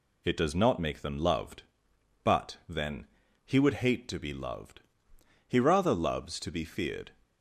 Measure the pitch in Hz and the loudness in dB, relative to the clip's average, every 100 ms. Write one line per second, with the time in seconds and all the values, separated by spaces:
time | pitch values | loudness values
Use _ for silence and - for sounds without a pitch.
0 | _ _ 90 95 80 82 117 120 80 71 | _ _ -4 0 0 4 2 2 -4 -4
1 | 73 71 82 65 52 - _ _ _ _ | -8 0 2 2 -2 -16 _ _ _ _
2 | _ _ 113 90 - - - 78 76 71 | _ _ 0 0 0 -18 -10 -6 -4 -6
3 | - _ _ _ _ 131 139 - 127 120 | -12 _ _ _ _ 2 4 2 0 0
4 | - 87 71 67 65 52 53 - _ _ | -4 -8 -8 -6 -8 -8 -12 -20 _ _
5 | _ - _ _ _ 123 131 190 185 95 | _ -20 _ _ _ 4 6 4 4 2
6 | 80 65 76 - - 80 78 - 78 50 | 2 -2 -6 -8 -6 -6 -6 -4 -4 -4
7 | 50 _ _ _ | -12 _ _ _